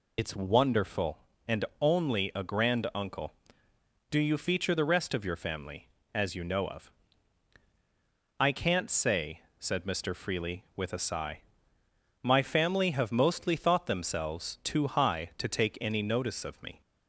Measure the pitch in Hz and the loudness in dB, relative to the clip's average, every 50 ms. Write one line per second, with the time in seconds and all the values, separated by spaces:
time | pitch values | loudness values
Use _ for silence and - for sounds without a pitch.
0 | _ _ _ - 113 - - 104 95 92 104 123 139 135 117 110 95 - - - | _ _ _ -4 -4 -4 -4 -4 0 6 6 6 6 6 4 2 2 2 -2 -2
1 | 87 78 76 - _ _ _ _ _ - 117 107 98 - _ _ 147 151 170 180 | -2 -2 -2 -8 _ _ _ _ _ -2 0 0 0 -4 _ _ 2 4 4 4
2 | 170 143 117 101 95 98 - 98 95 90 101 104 113 120 123 120 107 - - 101 | 2 0 0 0 0 -2 -2 -4 -4 -2 0 2 2 2 2 0 -2 -2 -4 -4
3 | 101 95 - - 78 - _ _ _ - - _ _ _ _ _ _ _ _ _ | -4 -4 -6 -8 -8 -8 _ _ _ -20 -20 _ _ _ _ _ _ _ _ _
4 | _ _ - 147 151 151 151 143 - - 180 180 - - 175 156 151 147 170 180 | _ _ 0 0 2 2 0 0 0 -2 0 0 0 0 0 2 2 2 2 0
5 | - - - 120 101 92 85 - - 87 80 76 71 73 71 - - _ _ _ | 2 -2 -4 -2 -2 -2 -4 -2 -4 -4 -4 -4 -6 -10 -12 -14 -16 _ _ _
6 | _ _ - 110 104 92 - 92 85 87 92 98 92 82 - - - - _ _ | _ _ -2 -2 -2 -2 -2 -6 -4 -2 0 -2 -2 -2 -6 -12 -16 -20 _ _
7 | _ _ _ _ _ _ _ _ _ _ _ - _ _ _ _ _ _ _ _ | _ _ _ _ _ _ _ _ _ _ _ -20 _ _ _ _ _ _ _ _
8 | _ _ _ _ _ _ _ _ 135 143 135 - - 165 175 185 - - - - | _ _ _ _ _ _ _ _ 0 0 2 0 0 0 0 0 -2 -2 -4 0
9 | - 131 104 87 76 73 78 - _ _ _ _ - - 101 92 82 95 90 - | 2 2 2 2 0 -4 -8 -14 _ _ _ _ -6 -4 -4 -2 -2 -4 -4 -4
10 | - 95 90 - - - 92 87 85 85 90 92 _ _ _ - 92 - - 87 | -4 -4 -6 -6 -4 -4 -4 -2 -2 -4 -6 -8 _ _ _ -6 -6 -4 -4 -6
11 | - - 98 82 78 76 71 - _ _ _ _ _ _ _ _ _ _ _ _ | -4 -4 -4 -4 -4 -6 -8 -12 _ _ _ _ _ _ _ _ _ _ _ _
12 | _ _ _ _ - 123 127 135 135 - - 156 160 175 185 190 190 180 143 135 | _ _ _ _ 2 4 4 4 4 2 0 2 2 2 2 2 0 0 2 0
13 | 123 104 117 117 135 165 175 - - 185 165 - - 170 175 180 - - 104 90 | 0 0 4 4 4 4 2 0 -2 -2 -2 2 2 2 2 2 0 -2 -2 -2
14 | 85 - - 85 80 78 80 85 - - - _ _ - - 156 147 131 - 147 | -2 -4 -4 -2 -2 -2 -4 -6 -8 -10 -10 _ _ -2 0 0 0 2 2 2
15 | 139 113 85 80 82 - - - - 110 - - 113 107 - - 90 107 110 107 | 2 2 2 0 -6 -8 -8 -6 -6 -4 2 2 2 2 2 -4 -4 -2 -2 0
16 | 104 104 113 123 131 113 - - - 76 73 - - - - - _ _ _ _ | 0 0 0 0 0 -2 -6 -6 -8 -10 -10 -10 -14 -16 -16 -16 _ _ _ _
17 | _ | _